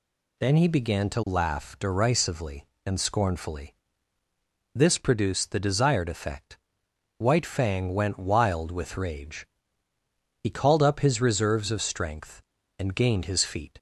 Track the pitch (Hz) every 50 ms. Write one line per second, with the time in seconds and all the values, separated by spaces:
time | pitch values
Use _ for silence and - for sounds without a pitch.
0 | _ _ _ _ _ _ _ _ 120 123 147 160 170 175 160 147 117 113 104 98
1 | 101 101 - 120 110 101 92 90 85 80 73 71 - - - - - 98 90 95
2 | 110 123 123 - - - 82 78 85 76 71 73 - _ _ _ _ 98 95 87
3 | - - - 107 101 92 90 85 - 87 78 73 73 - _ _ _ _ _ _
4 | _ _ _ _ _ _ _ _ _ _ _ _ _ _ _ 113 143 170 - -
5 | - - 123 104 101 95 95 - - _ - - 92 101 95 98 123 147 143 98
6 | 85 82 80 - - - 71 - _ _ - _ _ _ _ _ _ _ _ _
7 | _ _ _ _ 110 120 151 175 - - - - 127 107 95 92 92 92 92 101
8 | 104 104 98 - 95 92 101 113 120 104 87 82 82 82 87 90 80 - - 95
9 | 95 87 78 71 71 76 - - - _ _ _ _ _ _ _ _ _ _ _
10 | _ _ _ _ _ _ _ _ - 113 - - - 139 156 160 143 143 143 -
11 | - 143 120 107 123 123 107 107 110 107 110 113 104 98 113 98 - - - -
12 | 92 80 76 78 - - - - _ _ _ _ _ _ _ - 95 98 90 -
13 | 123 123 113 95 82 - 95 90 - - - 85 73 - _ -